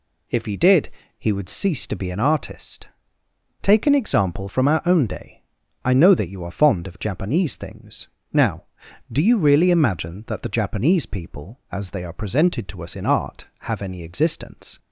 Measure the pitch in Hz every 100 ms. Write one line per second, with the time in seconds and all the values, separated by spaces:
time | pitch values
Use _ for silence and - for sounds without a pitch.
0 | _ _ _ 120 107 98 180 185 - -
1 | _ _ 107 98 92 - 202 151 - 95
2 | 92 90 127 156 - - - - - _
3 | _ _ _ _ _ _ - 214 - 285
4 | 220 123 92 85 98 - 135 156 170 180
5 | 113 78 - - _ _ _ _ 127 127
6 | 175 147 87 95 87 - 147 95 87 -
7 | 107 95 101 151 170 - 82 - 107 -
8 | - _ _ 151 117 82 _ _ - -
9 | - 117 190 233 151 143 180 170 127 87
10 | 82 90 - 107 113 113 101 101 127 185
11 | - 95 80 73 82 123 _ 90 95 95
12 | 87 - 104 117 175 127 98 87 85 98
13 | 104 131 71 - - _ - 98 101 92
14 | 82 - 160 - - - - - _